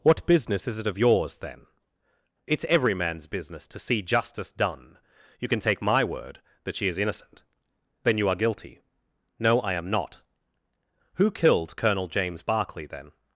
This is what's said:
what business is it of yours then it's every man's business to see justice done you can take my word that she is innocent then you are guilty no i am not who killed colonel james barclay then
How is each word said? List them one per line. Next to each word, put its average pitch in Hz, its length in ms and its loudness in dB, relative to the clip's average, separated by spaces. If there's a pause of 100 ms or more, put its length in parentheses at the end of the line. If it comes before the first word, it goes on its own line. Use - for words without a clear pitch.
what 156 220 4
business 131 420 2
is 110 120 -4
it 107 80 -4
of 92 100 -2
yours 104 400 4
then 60 300 -12 (800)
it's 151 200 -2
every 127 280 2
man's 82 320 -4
business 82 400 -10
to - 100 -16
see 117 240 -2
justice 104 500 -2
done 80 460 -4 (420)
you 127 80 -6
can 117 120 0
take 104 200 0
my 113 240 2
word 67 380 -8 (220)
that 90 120 -6
she 101 120 -4
is 87 100 -2
innocent - 460 -4 (580)
then 113 160 2
you 104 100 2
are 92 140 0
guilty 104 400 -4 (560)
no 113 220 4
i 98 140 -2
am 87 180 -4
not 98 320 -4 (920)
who 202 140 2
killed 113 460 2
colonel 98 320 0
james 90 340 -2
barclay 104 460 -2
then 71 240 -14 (240)